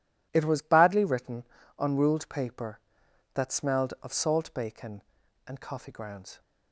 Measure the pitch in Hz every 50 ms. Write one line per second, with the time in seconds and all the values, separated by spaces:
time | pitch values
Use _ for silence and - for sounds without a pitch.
0 | _ _ _ _ _ _ - 160 156 151 160 143 _ _ 165 160 170 180 185 208
1 | 208 170 131 120 - - 120 120 123 _ _ - - _ _ - 139 143 143 139
2 | 143 151 156 156 - _ - 147 131 120 _ - 120 110 107 _ _ _ _ _
3 | _ _ _ _ _ _ _ - 131 - - - - 143 135 131 131 127 - _
4 | - 117 - - - 160 156 165 160 - _ 131 117 110 - - - 113 104 98
5 | _ _ _ _ _ _ _ _ _ - 135 - - - 139 127 - - - -
6 | 110 104 101 98 92 - - - _ _ _ _ _ _